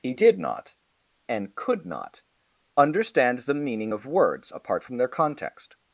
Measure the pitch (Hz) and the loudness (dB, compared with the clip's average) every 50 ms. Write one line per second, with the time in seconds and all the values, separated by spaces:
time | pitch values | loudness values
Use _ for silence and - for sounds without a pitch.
0 | - 127 - - 208 233 196 190 160 65 53 - - - _ _ _ _ _ _ | -4 -6 0 6 6 6 6 4 -4 -6 -6 -6 -10 -18 _ _ _ _ _ _
1 | _ _ _ _ _ - 120 107 98 98 _ - - - 247 196 - 90 80 57 | _ _ _ _ _ -6 -4 -4 -4 -8 _ -8 -4 -2 -4 -4 -4 -10 -10 -10
2 | 50 50 - - _ _ _ _ _ _ _ _ _ _ _ - 143 151 156 196 | -10 -12 -16 -20 _ _ _ _ _ _ _ _ _ _ _ 4 4 4 4 -2
3 | 220 - - 151 127 123 123 123 120 139 143 147 147 139 117 110 107 110 107 104 | -2 2 2 2 4 4 2 -2 -2 -4 -2 -2 -2 -4 -4 -4 -4 -4 -6 -6
4 | 107 131 160 190 147 90 69 64 - - - - _ - 95 90 - - 127 120 | -6 -2 2 2 2 2 2 -4 -10 -14 -14 -12 _ -4 -4 -4 -4 -6 -2 -2
5 | 123 123 - - 160 151 147 - - - _ - - - - _ _ _ | -2 -2 0 -2 -2 -2 -2 -6 -10 -12 _ -14 -20 -20 -20 _ _ _